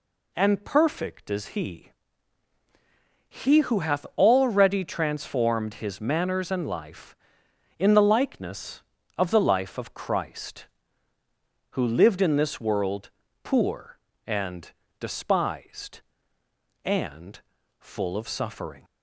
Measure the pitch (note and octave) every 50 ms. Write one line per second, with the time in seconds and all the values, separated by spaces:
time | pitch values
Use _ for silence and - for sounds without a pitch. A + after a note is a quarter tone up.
0 | _ _ _ _ _ _ _ - F#3+ G3+ G3+ G3+ G#3 - - D4 E4 D4+ - -
1 | - F2 - - _ - G2+ G#2 G#2 - - G#3 E3+ G2+ E2+ D#2 - - _ _
2 | _ _ _ _ _ _ _ _ _ _ _ _ _ _ _ _ _ _ _ _
3 | _ _ _ _ _ _ - - - C4 D4 D#4 C#4 - A#3+ G3 D#3 D#3+ D3 -
4 | - - _ - F3+ G#3+ B3 C4+ C4+ B3 G3+ G3+ G3 F#3+ G3 G3 F3+ - - -
5 | D#3+ D3+ D3+ D3 - - - C3 A#2 A#2 A#2 A2+ G#2+ G#2+ G#2 - A2+ G#2 F#2+ -
6 | G#2+ A#2 D3+ E3 F3+ F#3 F#3 F#3 F#3 - F#3+ F3+ E3 A2+ F#2 E2 D#2 D#2 - -
7 | - - - _ _ _ _ _ _ _ _ _ _ _ _ _ F3 G3+ G#3 G#3
8 | G#3 G3+ G#3+ A#3+ C#4 C#4 - - F#2+ F2 G2 - - - - - _ _ _ _
9 | _ _ _ - F3+ E3+ A3 A3 F#3+ A#2+ F#2+ F#2 F#2+ - - - A#2+ - _ -
10 | - - A2 F#2+ E2 D#2 - - - - - - - _ _ _ _ _ _ _
11 | _ _ _ _ _ _ _ _ _ _ _ _ _ _ - C3 B2 A#2 A2+ C#3
12 | F#3+ A3+ F#3+ F3 G3 E3 D3 C#3+ D3+ D3 - - A2+ A2 G#2+ G2+ G2+ F#2+ G2 G2+
13 | - - _ _ _ _ _ _ _ - C4+ B3+ F3 G2+ D#2+ - - - - _
14 | _ _ _ _ _ - A2 G2+ G2 F#2 F2+ F2 E2 - _ _ _ _ _ _
15 | A2+ A2 - - - - G3 F3+ D#3+ A2 D#2+ C#2+ - _ - - - - - -
16 | _ _ _ _ _ _ _ _ _ _ _ _ _ _ _ _ _ E3+ G3+ F#3
17 | A2+ D#2+ C#2 D#2 E2+ F#2 G#2 - _ _ _ _ _ _ _ _ _ - - -
18 | G2 F2+ F2+ G#2 A#2 - - - A#2+ A2 - - F#2 D#2 C#2+ C#2 - _ _ _